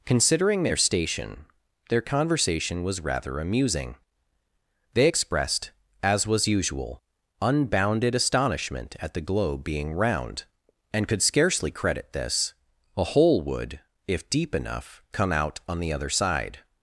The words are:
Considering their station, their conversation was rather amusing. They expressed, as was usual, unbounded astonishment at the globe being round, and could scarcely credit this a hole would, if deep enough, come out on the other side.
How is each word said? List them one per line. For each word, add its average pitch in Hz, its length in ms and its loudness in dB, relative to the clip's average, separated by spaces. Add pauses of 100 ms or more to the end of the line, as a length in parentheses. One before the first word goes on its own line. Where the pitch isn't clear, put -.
Considering 175 580 4
their 90 140 0
station, 73 680 -2 (440)
their 117 120 2
conversation 117 840 0
was 90 180 -4
rather 67 380 -4
amusing. 85 560 -2 (960)
They 127 140 4
expressed, - 680 0 (320)
as 101 240 2
was 110 200 2
usual, 69 540 -2 (400)
unbounded 113 760 2
astonishment 98 840 -2
at 82 120 -8
the 87 80 -6
globe 80 420 -2
being 76 300 -4
round, 82 520 -2 (480)
and 107 140 0
could 101 160 0
scarcely 147 480 2
credit - 420 -4
this - 400 -4 (440)
a 95 80 0
hole 143 360 4
would, 65 380 -6 (300)
if 87 200 -2
deep 160 240 0
enough, 60 500 -6 (100)
come 95 180 2
out 76 380 0
on 85 100 -4
the 82 140 -2
other 73 160 -4
side. 73 500 -2 (240)